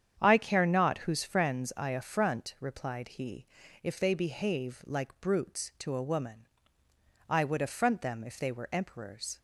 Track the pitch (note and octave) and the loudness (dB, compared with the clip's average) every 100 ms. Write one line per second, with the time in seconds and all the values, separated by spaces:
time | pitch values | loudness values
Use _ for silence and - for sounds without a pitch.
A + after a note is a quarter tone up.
0 | _ - G3+ A3 - G3+ F3 F#3 E3+ - | _ 2 6 6 6 4 6 6 4 2
1 | - D#3 - F#3+ D#3 B2+ B2+ - C#3 B2+ | -2 -2 0 2 2 0 -4 -4 -4 -4
2 | - - G#3 A#2 - - C3+ - C#3 B2 | -2 0 2 0 -6 -8 -10 -6 -6 -6
3 | B2 - B2+ D2+ - - - - E3+ - | -8 -8 -8 -8 -14 -20 -20 -6 -6 0
4 | F#3+ F#3 E3+ - G#3 D#3+ B2+ B2 - C#3+ | 0 2 -2 -2 -2 -2 -4 -10 -6 -4
5 | C3+ - F#3 G3 - - - _ - C3 | -4 -6 0 0 0 -8 -10 _ -6 -4
6 | C3 D#3+ B2 A2 A2+ _ _ _ _ _ | -2 -2 -2 -10 -20 _ _ _ _ _
7 | _ _ - D#3+ C#3+ D3+ C#3 - A#3+ G#3+ | _ _ 0 2 2 0 -2 2 2 2
8 | C3 A2+ A2+ - C3+ A#2+ A#2+ F3 - - | -2 -4 -8 -4 -4 -4 -4 -4 -4 -8
9 | G2+ G#2 - - | -12 -10 -12 -10